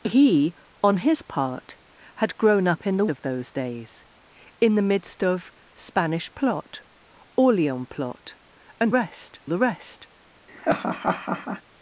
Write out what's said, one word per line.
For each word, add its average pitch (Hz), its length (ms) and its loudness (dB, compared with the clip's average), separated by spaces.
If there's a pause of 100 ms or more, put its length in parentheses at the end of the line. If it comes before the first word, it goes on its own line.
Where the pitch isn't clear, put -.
He, 196 520 4 (280)
on 202 140 4
his 269 240 0
part, - 560 -6 (380)
had - 220 -2
grown 208 300 4
up 175 200 0
in 190 100 0
the 202 120 2
Of 139 120 -6
those 127 280 -4
days, 120 540 -8 (560)
in 220 160 6
the 208 60 4
midst 196 420 0
of 180 280 -2 (220)
"Spanish 165 580 -2
plot," - 500 -4 (540)
"Orleans 160 540 2
plot," - 460 -8 (440)
and 220 140 2
rest - 540 -4
the 165 140 -2
rest. - 500 -4 (1700)